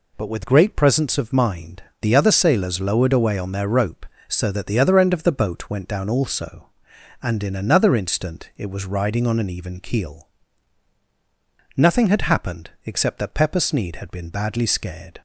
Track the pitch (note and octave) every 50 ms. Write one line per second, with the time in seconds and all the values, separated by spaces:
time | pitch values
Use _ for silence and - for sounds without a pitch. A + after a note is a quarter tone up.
0 | _ _ _ - G#2+ G2+ A2+ G#2+ - - B2 D3 F#3 G#3+ - - D3 C#3 - -
1 | D#3 B2+ - - A#2+ - C3 C3 B2 A2 F#2 E2+ D#2+ E2 F2+ F#2 - _ _ _
2 | - G#2+ A2+ C#3 D#3+ A3 - - - E3+ C3 G#2 F2+ F2+ F2 F#2 F#2+ G2 G#2 A#2
3 | B2+ C3 C3+ B2+ A2+ A2 G#2 F#2+ F2+ F#2 F#2+ G2 G2+ G2+ A2+ B2+ A2+ E2+ E2 _
4 | - - _ _ - - - - - G#2+ F#2 G#2 F#2 - G#2 A#2 C3+ F3 F#3+ F#3+
5 | F#3 F#3 F3+ D#3+ - E3+ C#3+ - A2 F#2+ F2 - - - G#2+ G2+ F2+ - G#2+ G2
6 | F#2+ G2+ A#2 C3+ C3+ - - - E2+ D#2+ - E2 - _ _ _ _ _ - -
7 | - - - - - A#2+ A#2 G#2+ G#2 G2 F#2+ F#2+ G2 G#2+ D3 F#3+ G#3 G3 C3+ G#2+
8 | F#2+ - - - - E2+ E2 D#2+ - - _ - G#2+ G2 F#2+ G2 F#2+ F#2+ G2 G2
9 | G2+ G#2+ G#2+ A#2+ A#2+ A#2+ A2+ A2+ G#2+ F#2+ F2 F2 E2+ F2+ F2+ F2+ - - - A2+
10 | F2+ D2+ D2 D2 - _ _ _ _ _ _ _ _ _ _ _ _ _ _ _
11 | _ _ _ _ _ _ _ _ _ _ _ _ _ _ _ - C#3+ E3+ - B3
12 | A#3 F3+ G3 G#3+ - D#3 E3+ - - - E2 E2+ D#2+ - - _ _ A2+ G#2 -
13 | - B2 - - G#2+ F#2+ _ - D#3 D#3 - F3+ - - - C3 G2 E2+ D#2+ -
14 | - - - F2+ E2+ E2+ - G2+ G#2+ G#2+ G#2 A#2 A#2 A2 - - - F#2+ D#2+ E2
15 | E2 E2 _ -